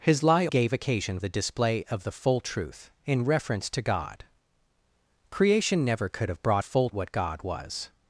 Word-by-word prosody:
His 155 -3 +4
lie 165 +2 +6
gave 130 -7 +2
occasion 110 -8 -1
the 100 - -4
display 110 +3 -1
of 110 -5 -5
the - - -5
full 130 -2 +1
truth - - -8
in 130 -4 +1
reference 135 -9 0
to - - -2
God. - - -3 1.1
Creation 195 -4 +4
never 115 -5 0
could 110 +2 -4
have 85 -2 -7
brought 100 -1 +3
full 130 +4 +1
what 95 -4 -5
God 85 -1 -3
was. 90 -3 -7
120 Hz, 170 wpm, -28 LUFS, 100-140 Hz, 1.1 s, lie